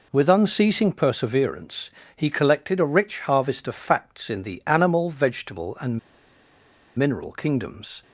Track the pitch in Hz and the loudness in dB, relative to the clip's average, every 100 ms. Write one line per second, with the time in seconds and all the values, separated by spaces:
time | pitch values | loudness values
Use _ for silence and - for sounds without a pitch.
0 | _ 139 143 190 202 - 214 - 208 - | _ 2 4 4 4 4 2 4 0 2
1 | 143 - 117 131 127 69 82 - - - | 0 0 -2 0 0 -4 -12 -14 -14 -18
2 | - _ 151 - 143 147 - 185 151 160 | -20 _ -4 2 2 2 0 -2 2 2
3 | 208 - - 139 135 127 - - - 143 | 0 -8 0 2 2 -4 -8 -10 0 0
4 | _ - - 104 95 90 - 156 180 170 | _ -16 -8 -6 -6 -8 0 4 4 2
5 | 170 143 135 - - 90 85 - 127 113 | -2 0 0 0 -12 -8 -8 -6 -6 -6
6 | _ _ _ _ _ _ _ _ _ 120 | _ _ _ _ _ _ _ _ _ -2
7 | 143 117 78 - 151 135 78 69 - - | 0 -2 -8 -6 -2 -2 -4 -12 -16 -18
8 | _ | _